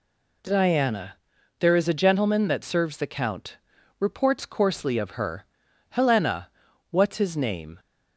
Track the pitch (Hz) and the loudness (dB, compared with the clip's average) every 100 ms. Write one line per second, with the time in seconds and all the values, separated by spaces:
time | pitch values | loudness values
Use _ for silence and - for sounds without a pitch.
0 | _ _ _ _ - 196 185 160 135 104 | _ _ _ _ -2 2 4 2 0 -2
1 | 92 - _ _ _ _ 170 175 170 156 | -8 -16 _ _ _ _ 4 4 2 2
2 | 190 190 208 208 202 127 - 175 165 - | 2 4 2 0 0 -2 -2 -2 -2 -6
3 | 147 - 120 92 - - _ _ _ _ | -8 -4 -4 -4 -12 -20 _ _ _ _
4 | 196 - 269 262 - - 196 - 143 117 | -4 0 0 0 -6 0 0 0 -2 -2
5 | 104 - 98 87 _ _ _ _ _ - | -4 -4 -6 -6 _ _ _ _ _ 0
6 | 254 226 147 87 - _ _ _ _ 175 | 2 4 2 -4 -10 _ _ _ _ 0
7 | 202 - 196 156 123 87 78 82 _ _ | 0 0 -2 0 -2 -4 -10 -18 _ _
8 | _ | _